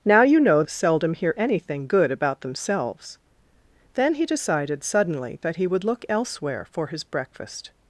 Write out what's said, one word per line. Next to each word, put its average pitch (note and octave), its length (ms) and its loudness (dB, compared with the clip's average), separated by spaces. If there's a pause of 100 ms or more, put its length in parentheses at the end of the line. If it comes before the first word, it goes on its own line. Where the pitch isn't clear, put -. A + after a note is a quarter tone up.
"Now G#3 200 8
you C#4+ 160 6
know E3 300 6
seldom D#3+ 440 0
hear E3 240 -2
anything E3 500 -4
good E3 240 2
about C3+ 300 -2
themselves." C3 800 -6 (760)
Then D4 200 0
he D#4 100 0
decided, D3 580 -2
suddenly, D#3 580 -2
that E3 160 -6
he F3+ 100 -2
would F3+ 180 -2
look A#3 240 -4
elsewhere D3 640 -4
for D#3+ 160 -6
his D#3 160 -10
breakfast. - 680 -10 (180)